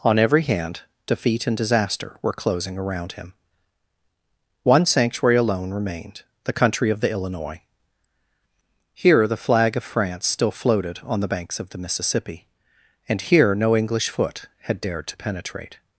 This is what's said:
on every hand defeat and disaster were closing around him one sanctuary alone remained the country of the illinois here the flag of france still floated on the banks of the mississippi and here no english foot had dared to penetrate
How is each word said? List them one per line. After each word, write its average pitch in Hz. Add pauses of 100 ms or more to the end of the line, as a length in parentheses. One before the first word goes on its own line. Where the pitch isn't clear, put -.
on 110
every 113
hand 85 (240)
defeat 117
and 117
disaster 107
were 107
closing 95
around 92
him - (1300)
one 143
sanctuary 120
alone 95
remained 98 (220)
the 123
country 117
of 107
the 110
illinois 92 (1300)
here 135
the 107
flag 113
of 110
france 92
still -
floated 98
on 113
the 101
banks 90
of 98
the -
mississippi - (600)
and 107
here 117
no 113
english 110
foot - (180)
had 104
dared 87
to -
penetrate - (180)